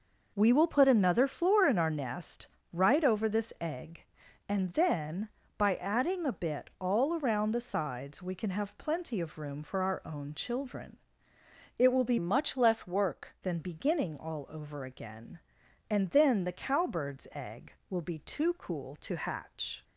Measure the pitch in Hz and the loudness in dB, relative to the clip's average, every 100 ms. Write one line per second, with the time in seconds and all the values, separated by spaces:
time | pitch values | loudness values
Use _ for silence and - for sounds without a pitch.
0 | _ _ _ - 220 247 339 - 269 233 | _ _ _ 4 6 6 4 6 6 8
1 | 180 180 269 - 349 415 359 196 160 151 | 6 4 2 2 2 4 4 4 0 0
2 | 127 143 - - - _ _ 170 190 294 | -4 -6 -10 -14 -16 _ _ 2 4 4
3 | 285 214 214 214 226 - 170 131 151 165 | 4 2 0 0 -4 -8 -6 -6 -10 -16
4 | _ _ - _ - 202 185 285 349 190 | _ _ -20 _ -4 -2 0 2 2 2
5 | 151 170 214 _ _ _ 202 185 196 220 | -2 -6 -8 _ _ _ 0 2 -2 0
6 | 277 370 320 202 165 139 - _ 185 208 | 0 0 -2 -2 -4 -4 -8 _ 0 2
7 | 294 330 285 208 214 233 - 180 151 123 | 2 0 0 0 0 -2 -2 -4 -2 -4
8 | 139 - 180 185 202 185 202 - - 339 | -8 -8 -8 -4 -4 -2 -4 -6 -4 -4
9 | 339 208 160 - 147 143 156 190 185 185 | -2 -4 -4 -6 -6 -6 -4 -2 0 -2
10 | - 151 143 151 - 240 277 127 - - | -6 -8 -6 -8 -6 -4 -6 -10 -12 -18
11 | _ _ _ _ _ - - - 254 254 | _ _ _ _ _ -20 -20 4 4 4
12 | 247 233 170 226 294 269 233 226 - 185 | 2 2 2 2 0 2 4 2 -2 0
13 | 196 - - _ 190 170 180 160 277 349 | 0 -2 -16 _ -4 -4 -4 -2 0 0
14 | 269 147 160 156 - 156 151 147 131 - | -2 -4 -6 -8 -8 -10 -8 -8 -8 -10
15 | 110 110 117 165 _ _ _ _ _ 208 | -12 -12 -14 -16 _ _ _ _ _ 0
16 | 190 285 302 214 180 - - 285 359 175 | 4 6 6 4 0 -6 -2 0 0 -2
17 | 143 135 - 151 117 120 147 - _ 185 | -4 -8 -10 -10 -10 -12 -16 -20 _ -6
18 | 160 156 - - 330 349 - 156 127 151 | -4 -6 -6 -2 -2 -2 -6 -6 -6 -12
19 | - 165 - 123 - - - - _ | -8 -6 -4 -6 -10 -10 -8 -8 _